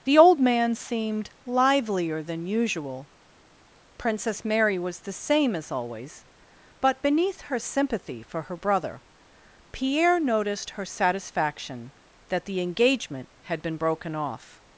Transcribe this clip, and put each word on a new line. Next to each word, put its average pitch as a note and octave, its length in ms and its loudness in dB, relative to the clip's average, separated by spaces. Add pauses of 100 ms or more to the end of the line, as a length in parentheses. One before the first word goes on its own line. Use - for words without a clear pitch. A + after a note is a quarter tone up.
The C#4 140 6
old E4 220 10
man A#3 360 2
seemed A3 540 -4 (160)
livelier A3 760 0
than E3 240 -6
usual. D#3 600 -2 (920)
Princess A3 460 -4
Mary G#3+ 360 2
was F3 220 -6
the G3 120 -10
same C#4+ 420 0
as D#3 160 -8
always, A#2+ 540 -8 (540)
but C4 240 0
beneath D#4+ 400 0
her B3+ 160 -4
sympathy G#3+ 640 -4
for D#3+ 200 -6
her F3 140 -10
brother, E3 460 -2 (720)
Pierre E4 480 2
noticed G#3+ 500 -2
her G3 140 -8
satisfaction D#3 1080 -2 (360)
that F3+ 160 -2
the F#3+ 160 -4
engagement F3+ 680 0 (140)
had D#3+ 180 -6
been D#3+ 160 -4
broken D#3+ 380 -2
off. C#3+ 460 -8 (160)